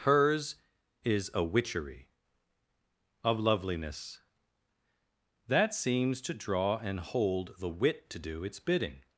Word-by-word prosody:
Hers 145 +2 +5 0.5
is 105 -6 +1
a 85 - +1
witchery 85 - -1 1.1
Of 115 -1 +3
loveliness, 95 -8 -1 1.3
that 215 +1 +4
seems 130 -6 +1
to 170 - -3
draw 100 - 0
and 100 -4 -4
hold 95 0 -1
The 90 - -4
wit 85 0 0
to - - -7
do 80 +3 -7
its 100 - -8
bidding. 175 - 0
105 Hz, 120 wpm, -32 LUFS, 90-130 Hz, 1.3 s, Hers